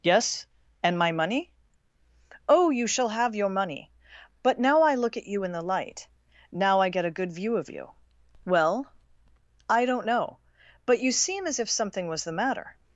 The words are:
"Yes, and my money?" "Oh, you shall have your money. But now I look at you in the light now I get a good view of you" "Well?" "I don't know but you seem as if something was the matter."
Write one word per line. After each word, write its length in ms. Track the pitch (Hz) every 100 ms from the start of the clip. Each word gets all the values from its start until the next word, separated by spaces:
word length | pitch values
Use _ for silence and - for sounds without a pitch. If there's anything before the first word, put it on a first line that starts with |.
"Yes, 440 | 170 196 240 - - _ _ _
and 160 | 175 175
my 140 | 170
money?" 400 | 165 160 254 349 _ _ _ _ _ _ _ _ - -
"Oh, 220 | 311 349
you 160 | 247 226
shall 220 | - 240
have 260 | 220 240
your 140 | 214 202
money. 420 | 190 190 143 - _ _ - - _
But 160 | 247 247
now 240 | 254 311
I 140 | 311
look 200 | 262 233
at 120 | - -
you 160 | 202
in 80 | 185
the 100 | 170
light 460 | 170 185 - - - _ _ _ _
now 280 | 175 196 190
I 80 | 190
get 160 | 180
a 60 | 175
good 200 | 165 185
view 240 | 165 214
of 140 | 226 -
you" 220 | 69 65 - _ _ _ -
"Well?" 480 | 180 180 160 220 285 _ _ _ _ _ _ _ -
"I 160 | 226
don't 220 | 247 247 208
know 320 | 233 - - _ _ - _ -
but 140 | 247
you 100 | 262
seem 340 | 240 - 392
as 140 | 359 269
if 100 | 226
something 380 | - 202 196 175
was 160 | 160
the 80 | 170
matter." 460 | 165 254 - - _ _